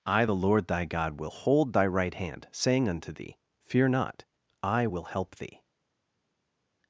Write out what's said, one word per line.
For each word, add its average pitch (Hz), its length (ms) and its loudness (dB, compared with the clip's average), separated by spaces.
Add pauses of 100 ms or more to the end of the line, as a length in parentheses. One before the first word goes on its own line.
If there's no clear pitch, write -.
"I 107 200 4
the 107 120 2
Lord 95 340 2
thy 87 160 0
God 80 340 -4
will 78 120 -8
hold 139 420 2
thy 98 120 4
right 92 300 0
hand, 82 380 -10
saying 127 340 0
unto 85 240 -4
thee, - 260 -14 (220)
Fear 131 300 2
not; 127 340 -2 (400)
I 113 240 0
will 87 200 -4
'help - 320 -6
thee." - 260 -14 (1300)